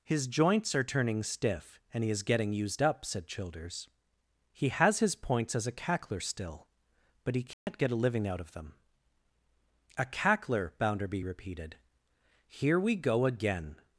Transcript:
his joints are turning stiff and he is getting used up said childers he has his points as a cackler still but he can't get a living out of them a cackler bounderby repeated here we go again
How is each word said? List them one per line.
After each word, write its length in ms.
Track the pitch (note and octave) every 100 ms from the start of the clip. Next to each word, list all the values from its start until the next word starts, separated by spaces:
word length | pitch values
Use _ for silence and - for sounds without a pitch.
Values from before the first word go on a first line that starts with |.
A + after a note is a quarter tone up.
his 240 | - D#3 C3
joints 460 | C3 E3 G#3+ -
are 80 | D3
turning 400 | B2+ C#3 A#2 A2
stiff 560 | G#2+ - A#2+ E2+ - - _
and 100 | A#2
he 60 | A2
is 140 | G#2
getting 300 | G2+ A#2 G#2
used 280 | G#2 G#2 -
up 240 | D3+ D3+
said 220 | - G2+ E2
childers 640 | - F2+ D#2+ E2+ - - _ _ _ _ _ _
he 180 | - C#3
has 300 | - F3 G#3+
his 160 | G#3+
points 400 | - - A#2+ A2+
as 120 | A#2+ A#2
a 40 |
cackler 500 | - - F3 - F#2
still 460 | - - F#2+ - - _ _ _ _ _
but 120 | -
he 80 | B2
can't 340 | B2 - - -
get 140 | C3+
a 40 |
living 320 | A#2 B2 A#2 G#2
out 140 | F2+
of 100 | E2+
them 220 | F2 D2+ - _ _ _ _ _ _ _ _ _ _ _ -
a 80 |
cackler 680 | B2 - F#3+ G#3+ - A2+ E2+ _
bounderby 460 | G#2+ G#2 G2 G2
repeated 540 | F#2 F2+ F#2+ E2+ D#2 - _ _ _ _ _ _ _
here 340 | - C#3 F3
we 160 | G#3 G#3
go 300 | C#3+ A#2 C3
again 540 | A#2 G#2 F2+ D#2 D2 _